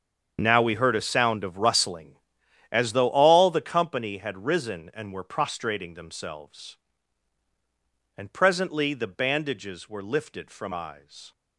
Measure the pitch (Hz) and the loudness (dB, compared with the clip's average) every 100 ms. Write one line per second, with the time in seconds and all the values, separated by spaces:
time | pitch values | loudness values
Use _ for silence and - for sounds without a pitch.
0 | _ _ _ - 110 117 117 104 127 110 | _ _ _ -2 4 4 4 2 2 2
1 | - 131 117 110 95 87 113 - - 85 | 0 2 2 0 -6 0 2 2 -2 -6
2 | 73 _ _ _ _ _ _ 117 120 120 | -14 _ _ _ _ _ _ -2 0 2
3 | 123 139 151 170 190 160 - 170 170 131 | 2 6 8 8 6 2 0 0 0 -4
4 | 110 98 107 92 110 170 120 87 80 110 | -6 -6 -8 -6 -2 -2 -2 -8 -10 -12
5 | 104 95 92 - 143 - 117 104 87 85 | -10 -10 -8 -4 -4 -4 -6 -6 -8 -14
6 | 82 - 90 76 73 - - - _ _ | -16 -12 -10 -12 -16 -20 -20 -20 _ _
7 | _ _ _ _ _ _ _ _ _ _ | _ _ _ _ _ _ _ _ _ _
8 | _ - 98 - 190 180 185 151 147 139 | _ -18 -16 2 2 4 -4 -2 -2 -2
9 | 107 90 131 147 143 110 98 87 - 107 | -6 -2 -2 0 -4 -8 -10 -12 -12 -12
10 | 101 147 - - - - 101 87 80 73 | -4 -4 -4 -12 -14 -12 -8 -8 -8 -14
11 | 71 - - _ _ | _ -20 -20 _ _